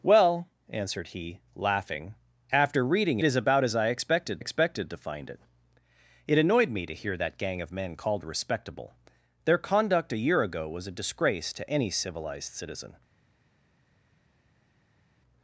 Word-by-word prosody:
Well," 175 -4 +7 0.2
answered 100 -5 -5
he, 85 -2 -10
laughing," 100 - -2 0.4
after 140 0 +4
reading 185 +11 +2
is 150 -5 +4
about 135 +1 +4
as 115 -1 -1
I 110 0 +3
expected 160 +8 0
expected 165 +1 -1
to - - -9
find 75 -2 -9
it. - - -14 0.8
It 150 0 +4
annoyed 220 +10 +6
me 95 -5 -4
to 80 - -8
hear - - -5
that - - -3
gang 95 -2 -4
of 85 -2 -7
men 95 -3 -7
called 105 -6 -2
respectable. 80 -5 -5 0.5
Their 170 +2 +5
conduct 190 - +2
a 110 - -3
year - - +4
ago 80 -1 -4
was 90 +4 -9
a - - -9
disgrace - - -1
to - - -10
any 140 -8 +1
civilized 85 -2 -4
citizen." - - -10
115 Hz, 150 wpm, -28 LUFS, -, 0.8 s, Well